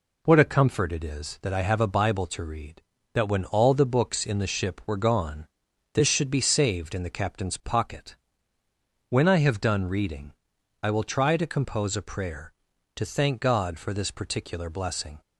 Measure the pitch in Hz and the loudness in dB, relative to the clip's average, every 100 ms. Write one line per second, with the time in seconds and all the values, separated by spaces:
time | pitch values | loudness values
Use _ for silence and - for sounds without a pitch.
0 | _ _ - 156 143 - 135 - 87 80 | _ _ 6 8 8 4 4 2 -4 -4
1 | 78 73 76 - 95 95 92 110 110 101 | -6 -8 -10 -8 -4 -2 0 2 2 4
2 | 107 101 90 - 80 78 76 - _ _ | 2 0 -4 -6 -8 -10 -14 -18 _ _
3 | _ - 104 101 90 104 123 139 135 123 | _ -2 0 0 0 4 4 6 2 2
4 | 113 - - 101 95 - 95 - - 101 | 0 -4 -2 -2 -2 -2 -4 -4 -6 0
5 | 113 117 80 76 76 _ _ _ _ - | 2 2 0 -8 -14 _ _ _ _ 0
6 | 135 - 139 135 - - 135 90 80 92 | 2 2 0 0 0 2 2 0 -6 -6
7 | 87 - 95 - 92 - - 120 - 85 | -6 -4 -6 -4 -6 -6 -2 -2 -2 -10
8 | - - _ _ _ _ _ _ _ _ | -18 -20 _ _ _ _ _ _ _ _
9 | _ 123 170 185 147 104 117 104 90 98 | _ 2 4 4 4 2 0 0 0 -2
10 | 98 73 71 _ _ _ _ _ 107 107 | -2 -6 -12 _ _ _ _ _ -2 0
11 | 107 - 139 165 160 143 131 110 101 98 | -2 0 2 2 0 -2 -2 -2 -2 -4
12 | - - 92 76 80 _ _ _ _ - | -6 -8 -8 -8 -14 _ _ _ _ -8
13 | 107 - 143 117 131 117 90 82 - 101 | -6 0 -2 0 0 0 0 -6 -6 -4
14 | 95 - 95 117 - 85 85 85 92 - | -6 -6 -6 -6 -6 -8 -6 -4 -4 -6
15 | 73 73 _ | -10 -14 _